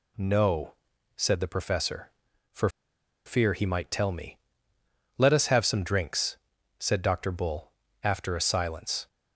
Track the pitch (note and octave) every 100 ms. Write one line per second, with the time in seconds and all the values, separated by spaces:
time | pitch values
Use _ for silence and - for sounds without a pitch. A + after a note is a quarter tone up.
0 | _ - G2 G#2 G#2 E2 - _ _ _
1 | _ - - F#2 F2+ F#2+ - F2 - -
2 | - _ _ _ _ - G2+ - _ _
3 | _ _ - B2+ A2 F2+ G2 F2+ - -
4 | G2+ E2+ C#2+ - _ _ _ _ _ _
5 | _ - C3+ D3 - B2 - A2 F2 G2
6 | E2 - - - _ _ _ _ - G2+
7 | F#2+ F2+ F#2+ F2 F2 D2+ - _ _ _
8 | G#2 G2 - E2+ - F#2+ E2+ D#2+ - -
9 | - _ _